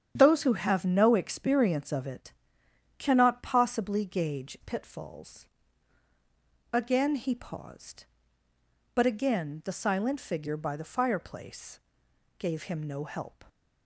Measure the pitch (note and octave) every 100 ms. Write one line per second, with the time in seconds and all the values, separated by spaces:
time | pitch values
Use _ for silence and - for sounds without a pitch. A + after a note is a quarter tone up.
0 | _ - C#4 D#4+ C#4 F#3+ G#3+ F#3 F3+ F#3
1 | A3+ A3 - - - C#4 A3 D3+ - C#3
2 | C3 B2+ - _ _ _ _ _ _ _
3 | - B3+ B3 A#3+ - B3 A#3+ - G3 G3+
4 | G3+ F#3 D#3+ C#3+ C3 - - - - -
5 | D#2 - - - - _ _ _ _ _
6 | _ _ _ _ _ _ _ A#3+ B3 B3+
7 | C#4+ C#4 C4 B3 - - - - - -
8 | - _ _ _ _ _ _ _ _ -
9 | B3 G#3+ C4+ G#3 D3+ D3+ G3 F3+ G#3+ F#3+
10 | A#3 C#4 - E3 D3+ D3+ D3+ D3 D#3 -
11 | B3+ F#3 - - F#2+ - - - _ _
12 | _ _ _ _ F3+ D#3+ - D#3+ D3+ C#3
13 | D3+ F3 - _ - _ _ _